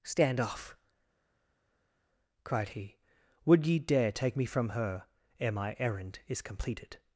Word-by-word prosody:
'Stand 135 -6 +3
off!' 115 -5 -4 1.7
cried 105 -3 -2
he, 100 +1 -12 0.5
'would 160 -1 +8
ye 165 0 +4
dare 135 -7 +3
take 125 +4 -1
me 130 -2 +1
from 120 -1 -1
her 100 -4 -4 0.3
ere 115 -3 0
my 100 +1 -4
errand 95 -6 -3
is - - -4
completed?' - - -8
115 Hz, 135 wpm, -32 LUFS, 100-130 Hz, 1.7 s, would